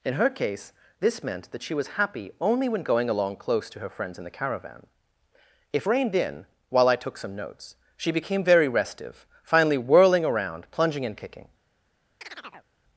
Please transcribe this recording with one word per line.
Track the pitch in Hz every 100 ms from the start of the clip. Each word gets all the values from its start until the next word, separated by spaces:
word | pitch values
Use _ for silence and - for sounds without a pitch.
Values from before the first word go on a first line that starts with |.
In | 135
her | 135 254
case | 262 117 98 - _ _ _
this | 214 226
meant | 135 92 -
that | 123
she | -
was | 151 135 -
happy | 202 147 95 -
only | 185 247 262
when | 220
going | 143 117 120
along | 104 98 98
close | - 117 -
to | -
her | 104
friends | - 95 90
in |
the | 87 -
caravan. | 139 104 73 58 - _ _ _ _ _ _ _ _
If | 143 -
reined | 247 247 180
in, | 98 71 92 _ _
while | 127 127
I | 123
took | 135 -
some | 101 98
notes, | 76 - - _ _ _
she | 170
became | 156 156 196
very | 180 175 143
restive, | 117 98 - 62 - _ _
finally | - 160 156 139
whirling | 120 160 190 180
around, | 160 113 95 82 -
plunging | - 165 147
and | 123 101
kicking. | - - - _ _ _ _ _ _ _ 392 339 262 175 _ _ _